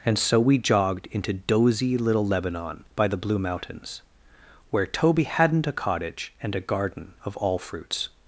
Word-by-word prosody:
And 115 Hz, -2 st, +2 dB
so 115 Hz, -, +4 dB
we 135 Hz, +4 st, +6 dB
jogged 95 Hz, -6 st, +1 dB
'into 100 Hz, -1 st, -3 dB
dozy 115 Hz, +5 st, +2 dB
little 110 Hz, -3 st, +1 dB
Lebanon 90 Hz, -4 st, -4 dB
by 105 Hz, -, +3 dB
the 100 Hz, 0 st, -3 dB
Blue 105 Hz, +3 st, -1 dB
Mountains, 90 Hz, -2 st, -7 dB, 0.7 s
where -, -, 0 dB
Toby 160 Hz, 0 st, +3 dB
hadn't 160 Hz, +2 st, +3 dB
a -, -, 0 dB
cottage 85 Hz, -10 st, -4 dB
and 100 Hz, -, -4 dB
a 95 Hz, -, -2 dB
garden 100 Hz, 0 st, -4 dB
of 100 Hz, -, -8 dB
all 95 Hz, -3 st, -1 dB
fruits. -, -, -5 dB
105 Hz, 165 wpm, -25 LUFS, 95-120 Hz, 0.7 s, we